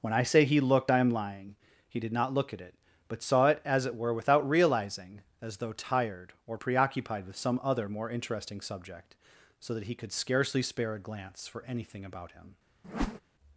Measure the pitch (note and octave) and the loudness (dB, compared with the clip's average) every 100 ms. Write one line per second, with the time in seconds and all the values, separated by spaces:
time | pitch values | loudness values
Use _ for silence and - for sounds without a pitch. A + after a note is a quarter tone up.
0 | A2 A2+ B2+ D#3+ C#3 D3 C3 C3+ - B2+ | 2 2 6 6 8 4 6 4 6 4
1 | B2 A#2 G2+ G2 G2 G2+ _ _ _ A#2+ | 4 2 -4 -10 -16 -20 _ _ _ -6
2 | A2+ A#2 B2+ C3+ C3+ F#2 F2+ _ _ _ | -2 0 0 0 -2 -8 -14 _ _ _
3 | _ A2+ - C3 C#3 D3+ C#3+ C3+ B2+ A#2 | _ -10 2 6 6 4 0 0 0 -2
4 | A#2 A2+ B2 D3 C#3 D#3+ E3+ A#2+ G2+ - | -2 0 4 4 6 4 4 4 -2 -10
5 | F2+ G2+ _ _ A2+ G2+ A2+ G#2+ - B2+ | -14 -18 _ _ -12 -8 -8 -8 0 0
6 | A#2 F2+ F2+ - - A2+ - B2+ C3+ C3+ | 0 -6 -16 -20 -12 -6 0 4 4 0
7 | - G#2+ F#2 - C3 B2 C3+ B2+ G2+ G#2 | -4 -8 -8 -4 -2 0 0 0 -2 -6
8 | A2+ A#2+ - G#2+ - G2+ - G2 F2+ E2+ | -4 -6 -4 -6 -6 -12 -10 -10 -10 -16
9 | _ _ _ - _ _ - A2+ G2+ A#2+ | _ _ _ -20 _ _ -6 -6 -6 -8
10 | G#2+ - - B2+ C3+ C3+ B2 - A2+ G#2+ | -8 -8 0 2 2 0 -2 -2 -4 -4
11 | G2 G#2+ F#2+ - - B2 C3+ A#2+ G#2+ G2+ | -8 -10 -10 -14 -14 -12 -8 -8 -6 -12
12 | G2 F2+ F2 F2 F2 - _ _ - - | -12 -12 -14 -16 -20 -20 _ _ -12 -4
13 | - - _ _ _ | -4 -4 _ _ _